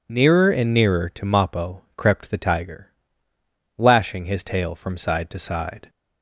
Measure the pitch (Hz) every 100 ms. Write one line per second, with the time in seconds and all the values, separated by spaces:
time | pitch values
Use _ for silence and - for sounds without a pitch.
0 | _ 120 143 175 190 139 117 117 107 87
1 | 90 - 101 101 92 87 87 92 _ -
2 | 110 98 - 101 98 87 85 80 _ _
3 | _ _ _ _ _ _ _ - 120 120
4 | 101 95 87 98 - 95 85 85 - 87
5 | - 82 85 95 - 85 82 - - _
6 | _ _